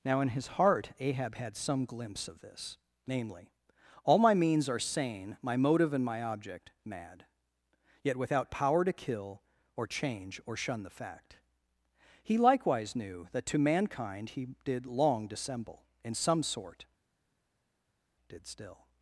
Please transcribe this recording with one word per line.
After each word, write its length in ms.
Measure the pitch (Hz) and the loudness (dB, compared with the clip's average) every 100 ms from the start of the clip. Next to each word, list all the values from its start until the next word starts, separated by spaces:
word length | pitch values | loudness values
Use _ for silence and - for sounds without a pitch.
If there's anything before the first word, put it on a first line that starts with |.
Now, 180 | 131 135 | 2 2
in 80 | 135 | 2
his 180 | 123 - | -2 -4
heart, 460 | - 196 147 - - | 6 6 6 -2 -4
Ahab 360 | 131 131 123 | -2 -2 -4
had 200 | 113 120 | -6 -8
some 300 | - - 135 | -6 -2 0
glimpse 420 | 127 117 117 95 - | -2 -6 -8 -8 -10
of 140 | 85 | -10
this, 380 | 101 92 - - _ _ - | -18 -14 -14 -14 _ _ -4
namely: 460 | 131 110 87 101 _ _ _ - - - | -2 -2 -8 -18 _ _ _ -20 -4 6
all 120 | 175 | 8
my 160 | 226 | 8
means 360 | 196 165 156 135 | 8 6 4 2
are 100 | 120 | -2
sane, 560 | - - 131 101 95 104 | -4 -4 -4 -6 -10 -8
my 160 | 127 123 | -2 2
motive 340 | 139 165 160 | 4 6 4
and 140 | 139 123 | 2 -2
my 160 | 113 | -4
object 500 | 117 107 104 90 - _ 110 | -4 -6 -8 -12 -16 _ -12
mad. 400 | 92 85 90 - _ _ _ _ _ _ _ | -12 -12 -20 -20 _ _ _ _ _ _ _
Yet 140 | 143 127 | -4 -2
without 340 | 127 139 123 | 0 0 0
power 360 | - 139 165 180 | -2 2 2 2
to 80 | |
kill, 480 | - - 110 98 98 _ _ _ - | -2 -4 -6 -6 -14 _ _ _ -8
or 100 | - | -6
change, 540 | - 139 110 95 - - | -4 -4 -4 -10 -12 -10
or 100 | 113 | -6
shun 280 | - 117 | -4 -6
the 120 | 95 - | -8 -12
fact; 440 | 104 82 _ - _ _ _ _ _ _ _ _ | -14 -14 _ -20 _ _ _ _ _ _ _ _
he 140 | - 220 | -2 6
likewise 580 | 240 254 180 120 107 123 | 6 6 2 0 0 -6
knew 320 | 98 90 87 | -6 -10 -6
that 140 | 127 - | -6 0
to 100 | 151 | 2
mankind 720 | 147 170 208 - 107 98 107 | 4 2 0 -4 -8 -8 -8
he 260 | - 127 135 | -8 -10 -8
did 220 | - 123 123 | -4 -4 -4
long 420 | 120 151 117 104 | 0 2 2 -4
dissemble; 580 | 104 - 123 110 - _ _ | -8 -8 -8 -10 -14 _ _
in 120 | 117 | -8
some 300 | 113 - 165 | -2 0 2
sort, 420 | 143 - 92 - - _ _ _ _ _ _ _ _ _ _ _ _ _ _ | 0 -6 -10 -16 -20 _ _ _ _ _ _ _ _ _ _ _ _ _ _
did 180 | 85 | -18
still. 440 | - - 101 85 _ _ | -16 -16 -16 -18 _ _